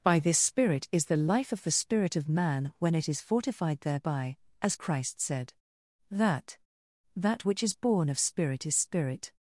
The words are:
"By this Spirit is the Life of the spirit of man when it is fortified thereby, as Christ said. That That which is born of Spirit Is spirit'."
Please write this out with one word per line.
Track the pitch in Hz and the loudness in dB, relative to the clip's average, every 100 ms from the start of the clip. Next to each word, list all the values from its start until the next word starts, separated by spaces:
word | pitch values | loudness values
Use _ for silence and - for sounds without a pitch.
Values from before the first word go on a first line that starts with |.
"By | 185 170 | 6 4
this | 165 165 | 4 2
Spirit | - - 247 139 - | 2 2 2 2 0
is | 175 | -2
the | - 160 | 2 0
Life | 156 226 269 | 2 0 0
of | 208 | -4
the | 165 | -2
spirit | - - 220 185 | -2 0 0 0
of | 165 147 | -2 0
man | 160 175 139 143 _ | 0 0 -2 -4 _
when | 170 | 0
it | 160 156 | 0 -2
is | 147 | -6
fortified | - 233 262 - 165 147 | -2 -2 -2 -4 -4 -2
thereby, | 151 143 - 139 131 135 - _ | -4 -4 -2 -4 -6 -10 -18 _
as | 202 | -4
Christ | - - 143 131 - | -2 -2 -2 -4 -8
said. | - 139 123 _ _ _ _ _ _ | -6 -4 -6 _ _ _ _ _ _
That | 202 214 135 - - _ _ _ _ _ | 0 2 0 -4 -20 _ _ _ _ _
That | - 202 233 | -2 0 0
which | 190 196 | -2 0
is | 226 | -2
born | - 247 202 151 | 0 2 2 2
of | 139 | 0
Spirit | - - 156 131 156 | -2 0 -2 -2 -2
Is | |
spirit'." | - - 180 135 135 - _ | -2 0 -2 -2 -4 -12 _